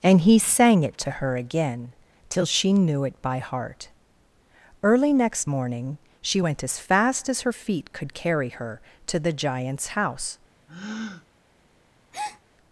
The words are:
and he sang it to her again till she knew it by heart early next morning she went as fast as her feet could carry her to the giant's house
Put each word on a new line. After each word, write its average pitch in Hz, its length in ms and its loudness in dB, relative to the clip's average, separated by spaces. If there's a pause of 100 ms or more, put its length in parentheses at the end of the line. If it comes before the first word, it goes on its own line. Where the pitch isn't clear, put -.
and 185 180 8
he 220 180 8
sang 226 440 4
it 127 160 -4
to - 120 -6
her 131 240 -4
again 123 580 -4 (360)
till 151 160 0
she - 280 0
knew 160 300 2
it - 180 -6
by 131 160 -4
heart 120 520 -10 (920)
early 254 300 4
next 240 360 0
morning 131 520 -4 (220)
she - 200 -2
went 165 240 0
as - 160 -6
fast 226 520 0
as 254 120 -4
her 240 100 -2
feet - 400 -6
could - 220 -10
carry 151 360 -2
her 117 320 -12 (240)
to 175 140 -4
the 165 120 -2
giant's 135 560 -4
house 170 500 -6 (2250)